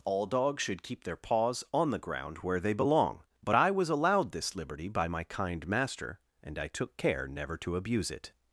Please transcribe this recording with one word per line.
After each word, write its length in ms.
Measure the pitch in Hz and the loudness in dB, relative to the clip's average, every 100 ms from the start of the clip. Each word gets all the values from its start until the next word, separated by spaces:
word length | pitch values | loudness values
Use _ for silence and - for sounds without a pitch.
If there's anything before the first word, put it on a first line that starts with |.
All 220 | - 98 | 0 0
dogs 380 | 104 127 139 139 | 2 2 2 0
should 200 | - 92 | -4 -4
keep 200 | - 123 | -6 -8
their 120 | 92 | -6
paws 480 | 80 - 113 117 123 - | -8 0 2 2 0 -2
on 200 | 143 160 | 0 2
the 80 | 101 | 0
ground 400 | - 69 69 80 | -4 -6 -6 -6
where 200 | 87 90 | 0 0
they 140 | 104 | 2
belong, 500 | 107 139 151 90 - - _ | 2 4 6 4 0 -16 _
but 120 | - | 2
I 160 | 113 175 | 4 6
was 200 | 196 165 | 2 2
allowed 420 | 147 165 202 123 | 2 4 4 0
this 240 | 85 - | -4 -6
liberty 320 | 92 76 73 90 | -6 -6 -6 -2
by 220 | 107 85 | 0 0
my 160 | 82 | -2
kind 420 | 82 - 92 85 78 | -4 -2 -2 -2 0
master, 520 | 107 135 - 58 - _ _ | 0 0 -4 -8 -10 _ _
and 160 | - 151 | -8 -6
I 120 | 71 | -6
took 260 | - 131 | -4 -6
care 320 | - 165 67 67 | 0 0 0 -4
never 300 | 71 73 80 | -6 -6 -4
to 180 | - | -2
abuse 340 | 90 98 117 87 | -2 0 0 0
it. 220 | - - _ _ | -6 -12 _ _